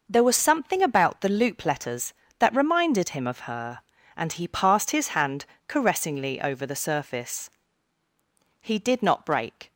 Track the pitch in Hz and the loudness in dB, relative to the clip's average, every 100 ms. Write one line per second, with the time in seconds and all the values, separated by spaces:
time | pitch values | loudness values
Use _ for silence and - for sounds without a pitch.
0 | - 233 240 240 - 311 - 381 370 208 | 2 4 4 4 2 2 0 0 2 4
1 | 170 - 196 202 240 - 165 135 120 120 | 2 2 -2 2 0 0 -4 -4 -6 -8
2 | - _ _ _ 233 233 294 339 339 214 | -10 _ _ _ 2 2 2 2 2 2
3 | 175 139 123 123 - 117 117 120 _ _ | 0 -4 -6 -6 -10 -8 -10 -12 _ _
4 | _ - 165 - 175 - 190 208 - 302 | _ -8 -6 -6 -8 2 4 4 2 -2
5 | - 160 143 139 - _ - 294 226 - | -2 0 0 -2 -10 _ -6 0 0 0
6 | 160 139 135 131 143 131 135 139 - 151 | -4 -4 -6 -4 -4 -4 -6 -6 -2 -2
7 | 139 123 120 - - _ _ _ _ _ | -4 -10 -8 -12 -12 _ _ _ _ _
8 | _ _ _ _ _ _ - 220 247 247 | _ _ _ _ _ _ -4 -2 0 2
9 | 190 - - 139 113 _ - | 2 0 0 -2 -2 _ -20